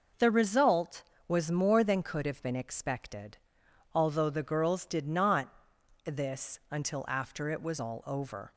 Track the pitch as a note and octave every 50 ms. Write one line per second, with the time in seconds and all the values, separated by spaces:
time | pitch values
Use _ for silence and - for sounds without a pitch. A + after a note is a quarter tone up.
0 | _ _ _ _ A#3+ A#3 G#3+ A3+ A3+ F#3+ G3+ C4 D4 B3+ F3+ E3 F3 - - -
1 | - _ _ _ _ - E3+ F3 E3 D#3+ E3+ F3+ F#3 G3 A3 A3+ A#3 G3+ G3 F#3+
2 | - - - D3+ C#3 C#3+ C3+ - - B2+ B2 B2+ B2 - - - - C#3 B2+ A#2+
3 | - - - G#2 G2+ G#2+ - _ _ _ _ _ _ _ _ _ _ _ - E3
4 | D#3+ D#3 C#3+ D#3+ D#3 D3+ C#3+ D#3 D3+ - D#3 D#3 D#3+ E3 F#3 F3+ - _ - D#3+
5 | C#3+ D3 D#3+ F3+ G3 G#3 F#3+ D3 C3 - - - _ _ _ _ _ _ - _
6 | _ E3 D3 C3+ C#3+ C3+ C3+ C3 - - - - _ _ D3 D3 C#3+ - D#3+ C#3
7 | - - C3 C3+ C#3+ - - - D3 D3+ D#3 - D3+ D#3+ D#3+ C3+ A#2 A2+ A2+ -
8 | - C#3 C#3 C#3 C#3 B2 A2 G2 G2 - _